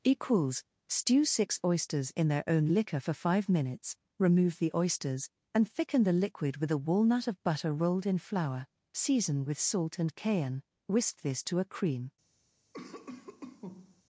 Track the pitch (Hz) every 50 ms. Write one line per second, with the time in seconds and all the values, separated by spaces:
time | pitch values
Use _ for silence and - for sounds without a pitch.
0 | _ 262 269 _ - - 247 190 147 131 127 - - _ _ _ _ _ - -
1 | - - 247 277 302 - - - 208 - - - - 180 175 165 - - - 143
2 | 135 - - - 160 151 147 143 - - 160 160 151 151 165 214 220 - - 139
3 | - - 151 - - 175 180 202 196 - 185 165 135 127 127 - - - - _
4 | _ _ _ - 190 175 175 180 180 175 160 - 170 160 - 170 175 175 - -
5 | - 139 131 131 - - _ _ _ _ - 220 220 - _ - 320 - - 262
6 | 214 185 175 175 196 202 _ - 156 143 131 143 156 151 160 143 139 156 175 202
7 | 226 226 240 247 240 240 190 _ _ 180 156 - - 160 147 147 170 175 180 190
8 | 185 202 185 170 - - 214 185 160 139 131 131 135 _ _ _ _ _ - -
9 | - - 277 247 190 - 143 139 135 139 151 - - - - 190 165 160 - -
10 | 165 160 - - - 214 214 180 143 127 131 135 - _ _ _ _ - 190 240
11 | 233 - - _ - 143 131 - - - 175 175 190 _ - - 202 165 135 123
12 | 123 131 _ _ _ _ _ _ _ _ _ _ _ _ _ - - - - -
13 | - - 254 - - - - _ 285 247 - - - 180 - - - - _ _
14 | _ _ _